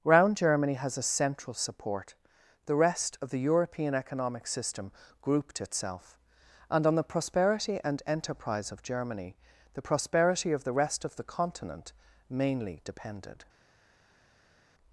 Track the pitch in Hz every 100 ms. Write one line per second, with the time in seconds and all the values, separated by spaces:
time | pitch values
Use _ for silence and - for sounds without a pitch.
0 | 151 165 196 208 170 147 143 135 135 135
1 | - - 139 139 - 113 - - 110 98
2 | - - _ _ _ _ - 147 170 170
3 | - - 131 135 135 170 170 - 151 135
4 | - 135 123 120 - 131 117 - 98 -
5 | - _ - 147 - - 98 - 98 90
6 | - - _ _ _ - - 160 156 160
7 | 156 170 - 185 190 214 - 202 147 143
8 | - 156 - 143 - 104 101 101 - 123
9 | 123 104 90 - _ _ _ - - 147
10 | - 165 175 185 175 143 131 127 147 -
11 | 151 - - - 175 - 95 78 - -
12 | _ _ _ 131 135 131 104 76 - -
13 | 113 104 - - - _ _ _ _ _
14 | _ _ _ _ _ _ _ _ _